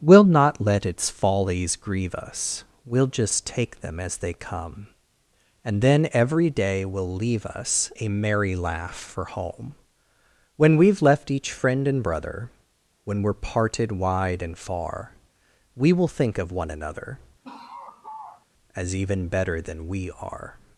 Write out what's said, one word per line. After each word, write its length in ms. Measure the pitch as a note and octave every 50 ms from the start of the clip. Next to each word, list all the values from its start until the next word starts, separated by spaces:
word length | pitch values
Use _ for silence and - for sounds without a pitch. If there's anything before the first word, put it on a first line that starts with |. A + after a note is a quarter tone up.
| D3+
We'll 200 | D3+ F#3 G3+ G#3+
not 360 | F#3+ E3 D3 C#3+ D3 - -
let 240 | G2+ G2+ G2+ G2+ -
its 260 | F#2 E2+ - - -
follies 640 | - - - G2 G2 G2 F#2+ F#2+ F2+ F2+ F2+ E2+ -
grieve 400 | - - G#2 G2 F#2+ F#2 F2+ -
us, 480 | - - - - - - - - - - _ _ _ _
We'll 200 | B2 A#2 B2+ C3
just 380 | C3 - - A2+ - - - -
take 360 | - - C3 A#2 - - _
them 180 | - E2+ D#2+ E2+
as 180 | F2+ F2+ -
they 160 | - - F2 E2+
come; 540 | _ - - F2+ F2 E2 E2 C#2 G#2 G2+ - _ _ _ _ _ _ _ _ _ _ _ _ _ _ _
And 200 | A#2+ G2+ G2+ A#2
then 260 | C3 C#3+ D3 D#3+ -
every 380 | - A#2+ A#2+ C3 D#3 E3 F3 E3
day 360 | C#3+ - G2 G2 G2 F#2+ F#2+
will 280 | F#2+ F#2+ G2 F#2 F2+ F#2
leave 320 | F#2+ A2 A#2+ A#2 G#2+ -
us 460 | G2 - F#2+ A#2+ - - - - - - -
A 80 | A#2
merry 480 | G#2+ G2+ G2+ G#2 G#2+ G#2 G#2 G2+ F#2+ F#2
laugh 400 | F2+ F2 E2 E2 E2 F2 F2+ -
for 300 | - - - - F#2+ F#2
home. 500 | - - G#2+ F2+ F2 - - A#2 B2+ C#3 _ _ _ _ _ _ _ _ _ _ _ _ _ _ _ _
When 220 | - D3+ D#3 D#3+
we've 240 | D3+ F3+ G#3 G3+ -
left 300 | D#3 C#3 C#3+ - - -
each 200 | C#3 C#3 - -
friend 340 | - - - C3 B2+ C3+ C#3
and 160 | C#3+ C3+ C3+
brother, 480 | A2+ E2+ D#2+ D#2 - - - - A#2 - _ _ _ _ _ _ _ _ _ _ _
When 200 | G#2 G2+ G#2 G2
we're 100 | G#2 G2
parted 580 | - - - - A#2+ A2 A2 - - A#2 A2
wide 500 | G#2 F2+ F#2 F#2 F#2 F#2 F#2+ F#2 F2+ F2
and 160 | F2+ E2+ E2
far, 580 | - - - F#2 F2 E2 D#2 - - - - - _ _ _ _ _ _ _ _ _ _ _ _
We 160 | A#2+ C3 E3
will 160 | F3+ F3 F3+
think 320 | D#3 - - C#3+ A2+ G2+
of 140 | - F2+ F2
one 180 | F2+ F2+ E2 D#2
another, 500 | D#2 D2+ D#2 D2+ D2+ - - - C3+ - - _ _ _ _ B3+ - - - - - - - - - _ _ - - A5 - - - _ _ _ _ _ _ _ _
As 220 | G2 F#2 F2+ F#2
even 320 | F#2+ G2 F#2 G2+ F#2+ F2+ F2
better 340 | G2 F#2+ F#2+ F#2 E2+ D#2+
than 240 | E2 - E2 D#2 D#2+
we 240 | E2 F#2+ F#2+ F2+ E2+ - -
are. 380 | - - - - - - - - _ _ _